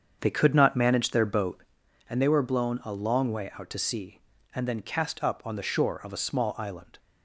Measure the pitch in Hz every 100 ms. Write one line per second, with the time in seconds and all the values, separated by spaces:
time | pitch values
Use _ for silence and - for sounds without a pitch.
0 | _ _ 139 - 147 143 139 123 123 123
1 | - 120 104 104 95 - _ _ _ _
2 | _ 120 139 151 123 127 120 120 113 101
3 | 107 123 127 110 98 - 92 101 - 113
4 | 95 - _ _ _ 131 123 113 - -
5 | 156 - 135 - 117 107 - - 123 85
6 | 101 98 - 131 110 - 104 87 - -
7 | _ _